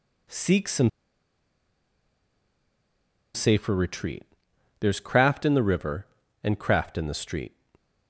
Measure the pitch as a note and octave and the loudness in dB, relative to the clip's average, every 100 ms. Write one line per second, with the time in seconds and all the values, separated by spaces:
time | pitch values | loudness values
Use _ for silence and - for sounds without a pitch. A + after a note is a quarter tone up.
0 | _ _ _ - - G3 G3 - A#2+ _ | _ _ _ -8 0 0 0 2 0 _
1 | _ _ _ _ _ _ _ _ _ _ | _ _ _ _ _ _ _ _ _ _
2 | _ _ _ _ _ _ _ _ _ _ | _ _ _ _ _ _ _ _ _ _
3 | _ _ _ - - G#2+ - F#2+ F2+ - | _ _ _ -2 2 2 2 0 0 -4
4 | F2 - - _ _ _ _ _ C#3+ G2 | -8 -8 -16 _ _ _ _ _ -2 -2
5 | - B2+ C3+ C#3 D3+ C#3+ G#2 F2+ D#2 D#2 | 0 2 4 2 0 2 2 0 -2 -8
6 | - _ _ _ G2+ G2+ - F#2 - F#2 | -10 _ _ _ -4 -4 0 0 0 -6
7 | D#2 D2 - D#2+ A#1+ _ _ _ _ _ | -6 -8 -8 -8 -10 _ _ _ _ _